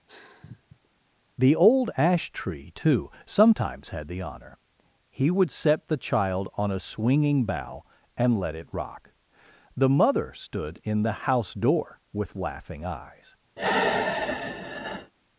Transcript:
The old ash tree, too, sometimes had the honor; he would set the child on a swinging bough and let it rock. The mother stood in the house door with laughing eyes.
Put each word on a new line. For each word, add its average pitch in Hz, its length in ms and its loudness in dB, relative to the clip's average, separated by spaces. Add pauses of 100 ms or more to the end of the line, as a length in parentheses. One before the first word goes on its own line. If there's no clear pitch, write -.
(1400)
The 131 160 6
old 214 440 4
ash 170 320 2
tree, 76 440 -8
too, 127 360 2 (160)
sometimes 107 640 2
had 78 180 -6
the 90 140 -6
honor; 73 360 -12 (520)
he 139 200 0
would 185 200 2
set - 380 0
the 151 100 0
child 95 580 0
on 104 140 0
a 98 100 -2
swinging 143 640 2
bough 78 400 -4 (320)
and 120 240 2
let 80 160 -2
it 80 160 -10
rock. - 400 -8 (640)
The 131 140 4
mother 147 420 2
stood - 500 -8
in 107 200 0
the 107 240 -2
house 127 260 0
door 120 480 0 (140)
with 101 220 -4
laughing 80 500 -8
eyes. - 500 -10 (2000)